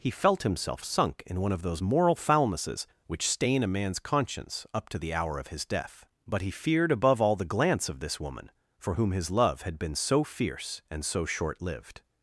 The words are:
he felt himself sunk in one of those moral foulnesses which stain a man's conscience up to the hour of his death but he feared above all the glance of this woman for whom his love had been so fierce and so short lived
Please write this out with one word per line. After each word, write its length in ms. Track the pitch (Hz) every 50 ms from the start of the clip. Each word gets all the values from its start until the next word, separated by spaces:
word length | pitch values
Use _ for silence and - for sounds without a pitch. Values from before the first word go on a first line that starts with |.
he 80 | - 131
felt 320 | - - - 196 196 -
himself 420 | - 110 90 - - - 64 - -
sunk 380 | - - - 151 85 69 - -
in 140 | - 92 90
one 100 | 95 101
of 100 | 98 85
those 220 | 87 90 85 85
moral 340 | 92 95 127 160 180 175 165
foulnesses 720 | - - - 151 151 143 110 87 78 - - - - - _ _ _ _
which 220 | - 85 80 -
stain 380 | - - - - 123 131 135
a 120 | 120 95 95
man's 240 | 98 101 95 92 -
conscience 680 | _ - 147 143 127 - - - - - - - - - -
up 160 | 110 - -
to 80 | - 87
the 160 | 82 80 80
hour 240 | 82 82 80 73 71
of 80 | 71
his 180 | - 90 73 -
death 400 | _ 107 85 - - - - - _ _ _ _
but 160 | - 104 95
he 80 | 95 98
feared 400 | - - - 160 160 160 170 170
above 280 | 147 104 110 131 135 113
all 160 | 113 104 107
the 160 | 92 95 80
glance 380 | 101 104 143 185 156 95 - -
of 100 | 73 65
this 220 | 78 73 - -
woman 300 | 78 71 64 - - - _ _ _ _ _
for 200 | _ - 104 87
whom 180 | 107 113 98
his 180 | 92 95 85 82
love 320 | 90 117 123 98 67 67
had 160 | - 92 82 78
been 160 | 92 80 73
so 300 | - - - 135 147 151
fierce 580 | - - - 123 85 62 - - - - - _ _
and 160 | 78 78 76
so 200 | - - 95 82
short 360 | 78 - - 82 78 - _
lived 400 | 87 90 78 60 - - - - _ _ _ _